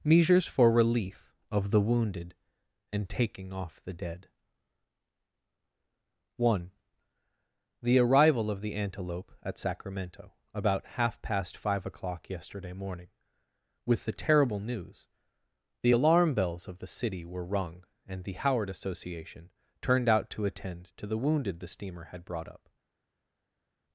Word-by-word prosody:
MEASURES 170 +3 +7
FOR 120 -3 +6
RELIEF 115 -4 +2 0.2
OF 100 -1 0
THE 105 +1 +5
WOUNDED, 100 -6 0 0.6
AND 105 -1 -2
TAKING 95 -4 -3
OFF 95 -4 -8
THE 95 - -7
DEAD. 85 +1 -8 2.1
One 105 -7 +2 1.1
the 125 +1 +5
arrival 125 -2 +6
of 100 -1 -3
the 105 -1 -4
Antelope 95 -3 -5
at - - -6
Sacramento, 95 -3 -6 0.2
about 95 0 -1
half 120 -1 0
past 100 -4 -3
five 100 -3 -1
o'clock 90 -1 -7
yesterday 95 +1 -8
morning, 90 -2 -8 0.8
with 120 -1 +2
the 110 - -2
terrible 140 -9 +4
news, 110 -3 -7 0.7
the 120 - +5
alarm 155 +6 +6
bells 90 -3 -1
of 90 -1 -10
the - - -11
city 95 -8 -4
were 90 +1 -7
rung, 90 -2 -4 0.2
and 95 -1 -8
the 95 0 -7
Howard 120 -3 +1
Association 90 -2 -8 0.3
turned 125 -1 +3
out 110 -1 +4
to 105 - -3
attend 90 -2 -7
to 105 - -9
the 110 +1 -1
wounded 135 - 0
the 90 - -10
steamer 90 -1 -9
had 90 0 -13
brought 85 -2 -7
up. - - -19
100 Hz, 135 wpm, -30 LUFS, 90-120 Hz, 2.1 s, MEASURES